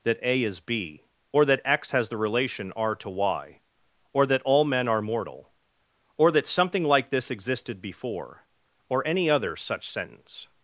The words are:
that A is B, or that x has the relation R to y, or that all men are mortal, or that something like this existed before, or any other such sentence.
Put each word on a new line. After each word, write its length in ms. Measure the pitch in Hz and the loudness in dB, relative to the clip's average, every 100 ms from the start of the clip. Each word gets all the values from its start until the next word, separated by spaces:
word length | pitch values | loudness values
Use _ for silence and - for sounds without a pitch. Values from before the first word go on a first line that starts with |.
that 160 | 120 110 | -2 -2
A 220 | 123 131 | 0 0
is 160 | 110 92 | 0 -4
B, 460 | - 117 85 76 _ _ _ | -6 -6 -6 -12 _ _ _
or 140 | 143 | 2
that 160 | 143 131 | 4 2
x 260 | 135 151 - | 2 -2 0
has 180 | 135 110 | -2 0
the 100 | 110 | -2
relation 560 | 107 117 131 - 95 113 | 0 0 -2 -6 -8 -4
R 200 | 110 104 | -2 -2
to 140 | 104 | -6
y, 520 | 95 98 78 71 - _ _ _ _ _ | -2 0 0 -6 -20 _ _ _ _ _
or 140 | 139 135 | 0 2
that 160 | 131 | 2
all 220 | 135 139 151 | 4 4 4
men 220 | 127 123 | 0 2
are 140 | 110 | 0
mortal, 500 | 107 113 85 65 - _ _ _ _ _ _ - | 0 -4 -4 -12 -20 _ _ _ _ _ _ 2
or 140 | 165 | 4
that 140 | 151 - | 4 0
something 380 | - 180 190 | 0 0 0
like 260 | 156 139 127 | 2 2 2
this 220 | 131 - | -2 -2
existed 500 | 110 98 127 - 98 | -8 -4 -4 -6 -10
before, 640 | 98 - 127 95 64 - _ _ _ _ _ | -10 -8 -6 -6 -8 -16 _ _ _ _ _
or 180 | 131 147 | -2 0
any 220 | 185 165 | 0 2
other 260 | 143 95 78 | 2 2 -6
such 320 | - 98 - | -6 -6 -4
sentence. 600 | 110 80 55 - - - _ | -8 -8 -12 -18 -18 -18 _